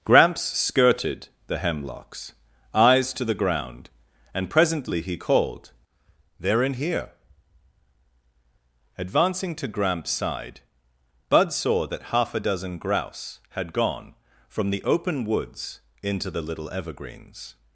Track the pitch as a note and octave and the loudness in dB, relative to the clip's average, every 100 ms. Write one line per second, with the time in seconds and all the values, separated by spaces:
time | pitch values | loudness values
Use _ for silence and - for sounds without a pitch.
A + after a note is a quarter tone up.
0 | - B2+ E3+ E3 - - - - B2+ B2 | 8 8 8 2 -6 -4 0 6 6 4
1 | D#2 C2 - _ - D#2+ F2 D#2 C#2 A#1+ | -2 -6 -12 _ -6 -2 -2 -2 -6 -10
2 | - - - _ _ _ _ G#2+ A#2+ C3 | -14 -16 -16 _ _ _ _ 4 6 6
3 | B2+ - A2+ G#2 F#2+ D#2 B1+ A#1+ - _ | 2 -2 -2 2 2 0 -4 -12 -20 _
4 | _ _ _ F#2+ F#2 D#3 E3 D#3+ B2 F2 | _ _ _ -6 2 4 4 2 -2 -4
5 | D#2+ E2+ - C3+ C#2+ A#1+ - _ _ _ | -2 -6 2 2 2 -6 -16 _ _ _
6 | _ _ _ _ F#2 A2+ C3 B2+ D#3 C#3 | _ _ _ _ 0 2 0 -2 -4 -4
7 | - _ _ - _ _ _ _ _ _ | -6 _ _ -20 _ _ _ _ _ _
8 | _ _ _ _ _ _ _ _ _ - | _ _ _ _ _ _ _ _ _ -10
9 | F#2 B2+ F3+ F3+ F#3 D#3 B2 G2+ G2 F2+ | -2 0 0 -2 -6 -6 -6 -2 0 -2
10 | - - F2+ B1+ A#1+ - _ _ _ _ | -4 -4 -4 -4 -10 -16 _ _ _ _
11 | _ _ _ D#3 F3+ - C3+ G2 D2+ E2+ | _ _ _ 4 4 0 2 2 0 -6
12 | - A#2+ A#2 A2+ G#2 F#2+ F#2 F2 F#2+ G2+ | -2 0 0 -2 -2 -2 -4 -6 -2 -2
13 | A1 - - - _ - F2 A#2 A2+ B1 | -2 -12 -16 -16 _ -8 -4 0 0 -2
14 | - - _ _ _ - G2+ G2+ A#2+ E3 | -12 -20 _ _ _ -4 -2 0 0 0
15 | F3 D3 G#2+ G#2 B1 - - - _ _ | 0 -4 0 -2 -2 -10 -14 -14 _ _
16 | G2+ G2 G2 E2 D#2 D#2 D#2 F#2+ E2 D2 | -4 -4 -4 -4 -6 -6 -6 -6 -8 -10
17 | C2+ A1 G1+ - - - _ | -12 -14 -18 -18 -18 -20 _